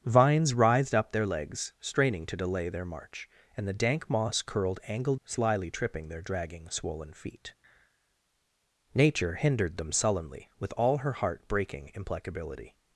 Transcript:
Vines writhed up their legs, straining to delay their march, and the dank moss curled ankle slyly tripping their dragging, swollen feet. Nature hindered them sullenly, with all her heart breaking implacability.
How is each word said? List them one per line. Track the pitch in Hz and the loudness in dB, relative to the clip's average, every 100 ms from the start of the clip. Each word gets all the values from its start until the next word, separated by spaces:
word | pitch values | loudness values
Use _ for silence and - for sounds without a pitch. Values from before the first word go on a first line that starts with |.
Vines | - 120 135 151 160 | 6 8 8 6 4
writhed | 120 113 123 135 | 6 6 6 4
up | 110 - | 2 2
their | 110 | 0
legs, | 104 80 76 - - _ | 0 -2 -4 -8 -10 _
straining | - - 131 95 | -2 2 2 0
to | 80 - | -6 -4
delay | 92 92 87 | -2 0 -2
their | 90 | -4
march, | 90 78 - - - - _ - | -6 -10 -12 -16 -16 -20 _ -6
and | 98 | -4
the | |
dank | 101 117 151 - | 0 0 0 0
moss | 113 110 - | 0 0 -2
curled | - 107 92 92 - | -2 0 0 -2 -6
ankle | 107 127 135 | -4 -2 -2
slyly | - - 113 107 85 | -4 0 2 2 -2
tripping | - 117 82 78 | -4 -4 -6 -8
their | 82 | -10
dragging, | 82 92 85 82 82 | -6 -6 -6 -10 -10
swollen | - 82 78 76 | -8 -6 -8 -12
feet. | - - - - _ _ _ _ _ _ _ _ _ _ _ _ _ _ | -12 -14 -12 -18 _ _ _ _ _ _ _ _ _ _ _ _ _ _
Nature | 123 151 - 87 | 2 2 4 -4
hindered | 82 147 123 87 85 | 0 0 2 0 -2
them | 80 | -4
sullenly, | - 110 95 78 65 - _ | 0 0 0 -4 -14 -18 _
with | 101 - | -2 2
all | 120 143 | 2 2
her | 139 | -2
heart | 120 92 - _ | -2 -2 -2 _
breaking | 101 98 69 71 | -2 -2 -8 -12
implacability. | - 98 82 - 87 78 67 - _ _ | -10 -6 -6 -6 -8 -8 -10 -14 _ _